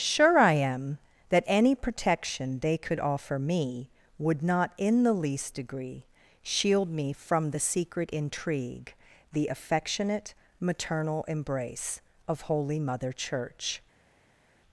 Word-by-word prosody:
Sure 310 +1 +7
I 220 - +9
am, 140 0 -1 0.3
that 180 -2 +6
any 230 +7 +6
protection 170 - -1
they 155 +4 +1
could 165 0 -3
offer 140 0 -2
me, 135 -4 -2 0.3
would 155 -1 0
not, 180 +1 +2
in 220 +5 +4
the 235 -2 +6
least 145 -8 -3
degree, 130 -1 -9 0.4
shield 200 -2 +3
me 150 -4 -3
from 155 +2 -1
the 150 - -4
secret 170 +2 0
intrigue, 145 - -5 0.4
the 150 -1 +1
affectionate, 205 +9 -2 0.2
maternal 160 -4 -2
embrace 140 -6 -4 0.3
of 160 -3 -3
holy 150 -1 -1
Mother 130 -3 -3
Church. 130 -1 -4
155 Hz, 120 wpm, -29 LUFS, 140-180 Hz, 0.4 s, I